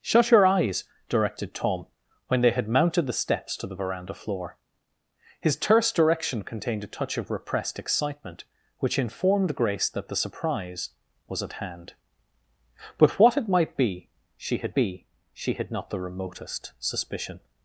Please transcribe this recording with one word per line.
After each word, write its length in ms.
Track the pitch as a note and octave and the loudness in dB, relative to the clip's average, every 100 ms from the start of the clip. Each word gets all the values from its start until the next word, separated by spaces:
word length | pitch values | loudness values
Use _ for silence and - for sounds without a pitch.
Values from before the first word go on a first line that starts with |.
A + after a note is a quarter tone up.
"Shut 280 | - A#3+ A3+ | 4 4 8
your 160 | A3 F#3+ | 8 8
eyes," 380 | F#3+ A#2 F2+ - _ _ | 4 2 -2 -8 _ _
directed 440 | A2+ G#2 - F#2+ | 2 2 -2 -8
Tom, 320 | - G#2+ F#2 - _ _ _ _ | -2 -2 -2 -8 _ _ _ _
when 140 | B2+ | 4
they 80 | A#2+ | 4
had 180 | A#2+ G#2+ | 2 0
mounted 380 | B2 E3+ F3 | 2 4 2
the 80 | C3+ | -2
steps 420 | - - G2 - - | -4 -2 -4 -4 -10
to 100 | G2 | -8
the 80 | |
veranda 400 | F#2+ F#2+ F#2 F2+ | -4 -4 -4 -8
floor. 420 | G2 - F#2+ E2+ - _ _ _ _ _ _ _ _ | -10 -6 -6 -8 -12 _ _ _ _ _ _ _ _
His 160 | D#3 | -2
terse 360 | - - A3+ - | -2 4 4 4
direction 520 | - D#3 E3 - A#2 | 2 2 2 -2 -6
contained 400 | - A2+ A#2+ G#2+ | -6 -6 -4 -4
a 120 | G2+ | -6
touch 240 | - C3 - | -6 -6 -4
of 100 | G2+ | -4
repressed 480 | G#2+ - A#2+ - - | -6 -4 -4 -4 -8
excitement 680 | - - D3 C#3+ F#2+ - - _ _ _ | -4 -4 -4 -6 -12 -14 -20 _ _ _
which 180 | B2+ - | -2 0
informed 580 | A#2+ - F#3 G3+ F#3 | -2 0 2 4 0
Grace 340 | C3 A2+ G2+ - | 0 0 0 -4
that 180 | G2 - | -4 -6
the 80 | |
surprise 760 | G2 G2+ - D#3+ B2+ F2+ F2+ - _ _ _ _ | -6 -6 -4 -4 -4 -6 -10 -12 _ _ _ _
was 160 | F#2+ | -8
at 100 | F#2+ | -8
hand. 400 | - F#2+ F2 E2+ _ _ _ _ _ _ _ _ _ - - | -8 -10 -10 -16 _ _ _ _ _ _ _ _ _ -20 4
But 220 | D3+ - | 4 8
what 180 | - - | 6 6
it 100 | G#3+ | 0
might 300 | F3+ E3 - | 0 0 0
be 320 | A#2+ F2+ _ _ _ | 0 0 _ _ _
she 220 | _ - B2 | _ -4 -4
had 180 | G#2 | -2
be 320 | C#3 G#2+ F2+ _ _ _ | 0 0 -4 _ _ _
she 220 | - - | -8 -4
had 180 | A2 F#2+ | -4 -4
not 200 | G#2+ - | -6 -6
the 100 | G2 | -6
remotest 720 | F#2 F#2 F#2 - F2 - - _ | -6 -6 -8 -8 -12 -12 -12 _
suspicion. 640 | - A2+ - G2+ - F2+ _ _ | -6 -6 -6 -8 -8 -10 _ _